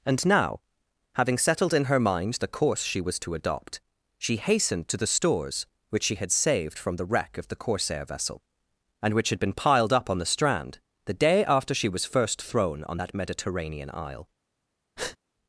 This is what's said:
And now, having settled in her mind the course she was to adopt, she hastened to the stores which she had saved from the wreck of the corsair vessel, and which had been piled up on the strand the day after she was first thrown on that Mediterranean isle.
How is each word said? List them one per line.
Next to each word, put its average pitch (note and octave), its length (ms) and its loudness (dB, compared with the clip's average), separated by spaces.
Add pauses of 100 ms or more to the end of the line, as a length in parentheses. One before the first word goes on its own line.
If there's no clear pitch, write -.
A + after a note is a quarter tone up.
And C3+ 200 2
now, D#3+ 360 4 (520)
having B2+ 240 2
settled E3 360 2
in C#3+ 120 4
her C3+ 140 4
mind G2+ 360 2
the - 120 -2
course - 360 0
she - 180 -2
was F2 180 -4
to E2+ 160 -6
adopt, - 460 -4 (360)
she A2+ 200 -2
hastened A2+ 500 0
to - 100 -2
the - 100 0
stores E2+ 600 0 (220)
which G#2+ 140 0
she - 120 -2
had F#2+ 160 -4
saved F#2+ 460 0
from F2+ 180 -4
the F2 100 -4
wreck G2 320 -2
of F2 120 -10
the - 60 -4
corsair E2+ 500 -4
vessel, - 360 -8 (600)
and G#2+ 120 2
which A2 160 2
had A2 100 0
been G2 140 0
piled B2+ 400 4
up B2+ 160 0
on F#2+ 80 0
the E2+ 80 -2
strand E2 540 0 (260)
the - 80 -4
day F3+ 320 4
after C#3 280 2
she A#2+ 160 0
was F2+ 160 -2
first - 360 0
thrown E2 440 -2
on E2+ 140 -6
that F2+ 180 -6
Mediterranean E2+ 760 -4
isle. C#2+ 380 -10 (1200)